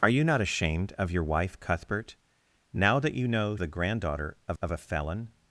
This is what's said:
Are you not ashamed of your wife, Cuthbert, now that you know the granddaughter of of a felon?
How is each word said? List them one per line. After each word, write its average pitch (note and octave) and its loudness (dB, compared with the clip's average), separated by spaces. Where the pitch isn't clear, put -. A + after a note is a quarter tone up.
Are G#2 6
you C3 4
not D3+ 2
ashamed F2 0
of F2+ -2
your F2 0
wife, D#2 0
Cuthbert, - -4
now G2+ 4
that D3 0
you B2 0
know G#2+ 0
the F2+ -2
granddaughter E2 -2
of F2 -4
of - -4
a E2+ -2
felon? F2 -6